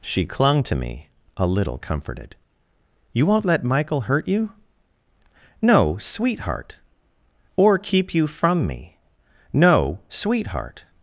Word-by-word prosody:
She - - -1
clung 140 +1 +2
to - - -3
me, - - -8 0.2
a 95 - -1
little 90 -8 -1
comforted. 75 +3 -9 0.7
"You 130 +7 +1
won't 215 0 +3
let 165 -7 +1
Michael 140 0 -1
hurt 140 +3 0
you?" 210 +1 -1 1.1
"No, 210 - +5
sweetheart." 230 - -3 0.8
"Or 200 +1 +6
keep 190 -2 -1
you 160 -1 +3
from 170 +3 0
me?" 65 -7 -10 0.6
"No, 70 +7 +4
sweetheart." 220 +1 -3
150 Hz, 120 wpm, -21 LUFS, -, 1.1 s, Or